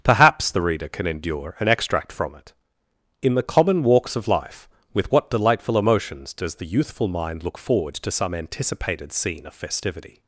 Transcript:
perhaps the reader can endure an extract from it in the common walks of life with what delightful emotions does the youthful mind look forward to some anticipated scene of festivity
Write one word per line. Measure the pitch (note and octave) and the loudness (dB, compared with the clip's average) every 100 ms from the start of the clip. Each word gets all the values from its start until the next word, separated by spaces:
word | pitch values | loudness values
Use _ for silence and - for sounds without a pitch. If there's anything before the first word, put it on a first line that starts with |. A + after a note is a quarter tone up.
perhaps | - A#2 D3+ - - | 4 8 6 6 -4
the | F#2+ | -2
reader | F2 D#2+ D2+ | -2 -2 -6
can | - | -6
endure | F2 D#2 E2 D2+ D2 - | -4 -4 -6 -6 -8 -2
an | A2 | 2
extract | A#2 - D#2+ - | 2 2 -2 -2
from | - D2+ | -6 -6
it | C#2+ - _ _ _ _ _ _ _ | -6 -20 _ _ _ _ _ _ _
in | C3 | 0
the | B2+ - | 0 4
common | - E3+ F#3 | 4 4 2
walks | B2 B2 - | 4 4 4
of | A#2+ G#2+ | -6 0
life | F2+ C2+ - - _ _ | -2 -2 -20 -20 _ _
with | G2+ - | -4 2
what | C#3 - | 0 2
delightful | A2+ G#2+ A2+ - A2+ | 0 2 2 0 2
emotions | G#2 G#2+ - C#2 C#2 | 4 2 0 -12 -16
does | - F2+ | -8 -8
the | - | -8
youthful | D#2+ A2 D#3 - G#2 | -2 -2 -2 -4 -4
mind | F2 E2 E2 | -2 -4 -6
look | E2+ - | -8 -8
forward | - A#2 D2+ | 0 0 0
to | - - - | -6 -6 -4
some | F#2+ | -4
anticipated | E2+ - - C3+ - - D#2 C#2+ | -4 -8 -8 -6 -4 -6 -6 -8
scene | - G2 D#2 | -6 -6 -8
of | D2+ | -14
festivity | - - - G2+ D#2+ - _ | -14 -10 -6 -6 -8 -16 _